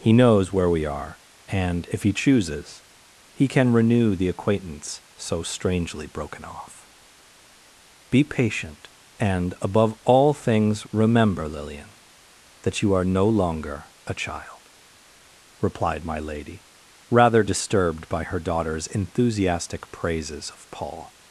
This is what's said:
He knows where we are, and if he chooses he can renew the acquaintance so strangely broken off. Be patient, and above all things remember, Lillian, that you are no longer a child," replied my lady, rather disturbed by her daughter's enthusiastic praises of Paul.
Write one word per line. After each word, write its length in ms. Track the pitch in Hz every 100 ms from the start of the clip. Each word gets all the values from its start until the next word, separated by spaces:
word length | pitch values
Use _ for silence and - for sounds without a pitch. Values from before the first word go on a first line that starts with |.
He 120 | 113
knows 380 | 117 123 107 92
where 180 | 98 90
we 140 | 82
are, 360 | 76 71 76 - - - -
and 400 | 98 90 87 -
if 100 | -
he 100 | 104
chooses 720 | 98 143 131 82 73 - - - - - - -
he 140 | - 139
can 240 | 143 127
renew 440 | 117 113 120 117
the 140 | 90 90
acquaintance 760 | 82 - 101 92 73 - - -
so 280 | - - 85
strangely 640 | 82 - 98 90 82 76 78
broken 360 | - 73 -
off. 440 | 82 - - - - - - - - - - - - - - - -
Be 140 | 123
patient, 680 | 147 - 117 - - 73 - - - -
and 340 | 101 92 90 -
above 340 | 95 104 110 110
all 300 | - 127 147
things 540 | 143 - 107 107 107 -
remember, 560 | 107 110 117 107 82 78
Lillian, 440 | 76 73 73 - - - - - - - -
that 180 | - -
you 120 | 104
are 120 | 95
no 240 | 92 92 101
longer 640 | 110 87 80 76 73 - - -
a 80 |
child," 560 | 95 - 78 - - - - - - - - - - - -
replied 440 | 98 - 87 78
my 140 | 82 78
lady, 460 | 76 73 76 87 - - - - -
rather 320 | 120 120 113
disturbed 680 | 98 92 - 104 87 80 -
by 140 | 82
her 160 | 82 92
daughter's 480 | 82 82 80 80 -
enthusiastic 1040 | 107 92 - 120 107 92 85 - - -
praises 580 | - 87 80 73 73 -
of 200 | - -
Paul. 420 | - 85 82 80 - -